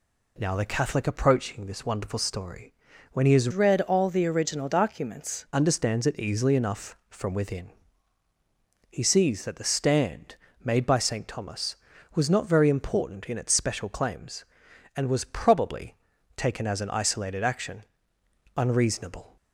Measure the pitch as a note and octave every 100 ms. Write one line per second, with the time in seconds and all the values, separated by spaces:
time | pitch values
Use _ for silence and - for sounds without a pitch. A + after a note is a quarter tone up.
0 | _ _ _ - G2+ F#2+ G#2 - C3 C#3+
1 | C#3+ - C#3+ C3 - - G2 F#2+ - G#2+
2 | G2+ A2 - G#2+ F#2 - - _ _ -
3 | _ C#3 C3+ C#3 B2 F#3 G3+ F#3+ - F#3
4 | F#3+ F3+ E3+ D#3+ D#3+ D3+ C3+ D#3+ G#3+ -
5 | C3 G#2 - - - C#3 D#3+ D#3+ A#2 A2+
6 | C3+ - G#2+ G#2 B2+ C#3 A2 G2+ - -
7 | _ - G2+ F#2+ G2+ F#2 F2+ _ _ _
8 | _ _ _ _ _ _ _ _ _ -
9 | A#2+ F#3+ F3 G2+ - - - - D3 D3
10 | A2 - - - _ _ A#2+ A#2+ B2+ B2+
11 | - A2 - - G2 A2 - - _ -
12 | - - C#3+ G3+ G#3+ D#3+ D3+ C#3 - G#2
13 | C#2+ G2 - A2+ - - C#3 - G2+ -
14 | B2+ D#2 - - - _ _ - - -
15 | C3+ B2+ - - - F#3+ G#2 - - _
16 | _ _ _ - C3 - A2 G2+ G2+ A2
17 | G#2 - G2 F#2+ A2+ B2 - G2 - _
18 | _ _ _ _ _ - B2 A#2+ A#2 -
19 | F2+ - - _ _